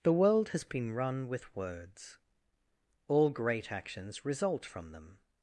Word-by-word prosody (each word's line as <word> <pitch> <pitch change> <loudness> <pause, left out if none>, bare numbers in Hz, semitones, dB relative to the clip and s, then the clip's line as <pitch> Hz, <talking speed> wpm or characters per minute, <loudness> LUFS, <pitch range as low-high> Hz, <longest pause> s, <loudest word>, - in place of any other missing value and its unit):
The 165 - +7
world 210 +5 +6
has 170 -6 -3
been 120 -5 -4
run 130 +2 -2
with 125 0 -7
words. 90 -1 -10 0.9
All 150 +1 +6
great 115 -4 -1
actions 100 +1 -8
result 145 +7 -1
from 80 -3 -12
them. 80 +5 -19
120 Hz, 145 wpm, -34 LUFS, 95-145 Hz, 0.9 s, The